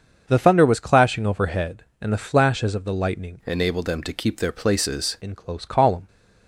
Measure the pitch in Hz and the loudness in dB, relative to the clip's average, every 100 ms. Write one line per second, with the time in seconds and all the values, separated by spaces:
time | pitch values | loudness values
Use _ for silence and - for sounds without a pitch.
0 | _ _ _ 127 175 185 143 113 - 131 | _ _ _ 4 6 6 4 2 2 4
1 | 127 - 104 98 92 98 82 95 _ _ | 4 0 -4 -2 -2 -2 -6 -8 _ _
2 | 107 107 - 143 135 127 107 101 95 95 | -4 -4 2 4 4 2 -4 -4 -4 -2
3 | 95 98 90 87 - 87 90 87 87 80 | -2 -4 -10 -12 -6 0 0 0 -4 -4
4 | 82 - 110 - 87 - 110 101 - 71 | -6 -4 -4 -2 -6 -2 0 0 -2 -4
5 | - - 98 98 - 104 - - 131 87 | -6 -8 -12 -12 -10 -12 -4 2 2 0
6 | 95 _ _ _ | -10 _ _ _